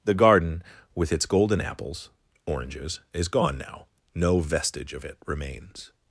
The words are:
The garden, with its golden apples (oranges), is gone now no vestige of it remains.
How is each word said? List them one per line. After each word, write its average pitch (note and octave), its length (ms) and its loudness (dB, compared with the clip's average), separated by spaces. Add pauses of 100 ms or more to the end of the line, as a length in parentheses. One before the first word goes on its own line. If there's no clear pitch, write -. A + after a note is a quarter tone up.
The G#2 120 2
garden, F2+ 480 6 (320)
with E2+ 180 0
its D#2+ 140 -2
golden G2+ 340 2
apples - 480 -8 (380)
(oranges), C2 540 -6 (120)
is E2+ 140 -2
gone D2+ 320 0
now - 260 -14 (300)
no F2 240 4
vestige D2+ 540 -4
of C#2+ 120 -12
it C#2+ 120 -12 (100)
remains. D2 640 -10 (180)